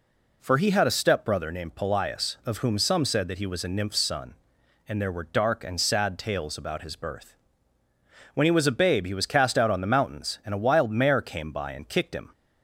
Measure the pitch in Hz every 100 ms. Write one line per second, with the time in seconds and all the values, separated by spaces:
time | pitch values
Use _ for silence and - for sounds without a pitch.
0 | _ _ _ _ - 131 208 196 143 -
1 | 170 143 - 98 78 87 82 - 98 101
2 | 82 57 - - - 107 127 104 - 185
3 | 139 110 90 92 98 90 90 98 104 -
4 | - 76 62 - _ _ _ _ - 104
5 | 98 85 82 123 107 113 - 90 - 107
6 | 104 87 - 95 76 - 73 78 78 78
7 | 80 64 - _ _ _ _ _ _ _
8 | _ - - - 156 170 143 117 185 123
9 | 92 95 - 147 127 131 113 92 95 131
10 | 98 71 - - - 101 113 160 120 110
11 | 135 131 - 82 78 73 71 67 - 180
12 | 170 71 - _ _ _